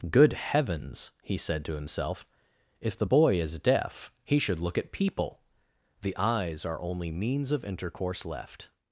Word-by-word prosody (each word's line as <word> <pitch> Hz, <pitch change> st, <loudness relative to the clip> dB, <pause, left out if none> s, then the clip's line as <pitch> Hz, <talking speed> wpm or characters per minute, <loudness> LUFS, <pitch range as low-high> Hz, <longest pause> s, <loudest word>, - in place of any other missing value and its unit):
Good 145 Hz, -, +9 dB
heavens!" 105 Hz, -, -1 dB
he -, -, -3 dB
said 80 Hz, -2 st, -1 dB
to 80 Hz, -, -3 dB
himself;" 75 Hz, 0 st, -3 dB, 0.5 s
if -, -, -3 dB
the -, -, +1 dB
boy 130 Hz, -, +6 dB
is 80 Hz, 0 st, -2 dB
deaf, -, -, +1 dB
he 145 Hz, -, +4 dB
should 95 Hz, -, +1 dB
look 85 Hz, 0 st, -2 dB
at -, -, -3 dB
people. 195 Hz, 0 st, -1 dB, 0.6 s
The 100 Hz, -1 st, -3 dB
eyes 95 Hz, -7 st, 0 dB
are 80 Hz, 0 st, -3 dB
only 90 Hz, -1 st, -4 dB
means 130 Hz, -, -1 dB
of 150 Hz, -4 st, 0 dB
intercourse 90 Hz, -1 st, -4 dB
left." -, -, -9 dB
90 Hz, 160 wpm, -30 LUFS, 85-130 Hz, 0.6 s, Good